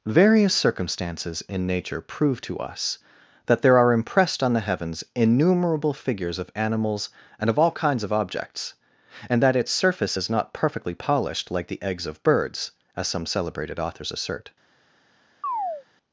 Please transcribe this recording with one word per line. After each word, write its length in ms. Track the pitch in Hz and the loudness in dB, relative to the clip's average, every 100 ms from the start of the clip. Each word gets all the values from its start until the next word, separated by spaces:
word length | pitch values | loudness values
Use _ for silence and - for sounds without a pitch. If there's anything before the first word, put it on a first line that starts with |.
Various 500 | 107 117 202 220 202 | 4 6 8 6 4
circumstances 880 | - 123 - 87 - 87 82 87 80 | 2 0 0 -4 -2 -4 -4 -8 -8
in 240 | - 95 92 | -6 -4 0
nature 340 | 90 - 78 | -2 -2 -10
prove 400 | - - 151 123 | -10 0 0 0
to 160 | - 87 | -6 -8
us, 400 | - - - - _ _ _ _ | -8 -8 -8 -8 _ _ _ _
that 160 | - 120 | 0 4
there 160 | 131 127 | 6 6
are 160 | 123 | 6
impressed 480 | 117 113 - 185 - | 2 2 0 0 0
on 120 | 127 | 0
the 80 | 117 | 0
heavens 420 | 104 90 82 82 - | 0 -2 -4 -8 -10
innumerable 800 | - 113 120 165 180 175 156 151 | 0 4 4 4 2 0 0 -2
figures 460 | 139 - 104 87 85 | -2 -4 -4 -4 -4
of 120 | 87 | -6
animals 540 | - 110 110 110 104 - _ - - | -4 -2 0 0 -2 -6 _ -20 -4
and 100 | 110 | 0
of 100 | 113 | 2
all 120 | 170 | 2
kinds 320 | 170 156 127 | 2 -2 0
of 100 | 101 | -2
objects, 600 | 107 95 - - - - - _ _ _ - - | -2 -2 -6 -8 -12 -14 -16 _ _ _ -20 -2
and 140 | 120 | 4
that 120 | 131 | 4
its 160 | 127 117 | 2 0
surface 460 | - 190 180 101 | 0 0 0 -2
is 160 | 95 - | -2 -2
not 220 | 113 - | -2 -2
perfectly 420 | - 156 - - | -2 -2 -2 -8
polished 560 | 85 - 143 80 - - | -6 0 0 0 -6 -4
like 160 | 90 85 | -6 -4
the 160 | - | -6
eggs 240 | 98 90 80 | -4 -4 -8
of 160 | 76 | -2
birds, 500 | 156 127 67 - - _ _ - | 2 2 0 -6 -12 _ _ -8
as 120 | 92 | -4
some 180 | 92 82 | -4 -4
celebrated 540 | 101 87 78 78 82 | -4 -4 -6 -8 -6
authors 320 | 82 - - | -6 -6 -10
assert. 380 | - - 78 - _ _ _ _ _ _ _ _ _ 1077 932 762 605 523 _ _ | -8 -8 -8 -12 _ _ _ _ _ _ _ _ _ -8 -6 -6 -8 _ _ _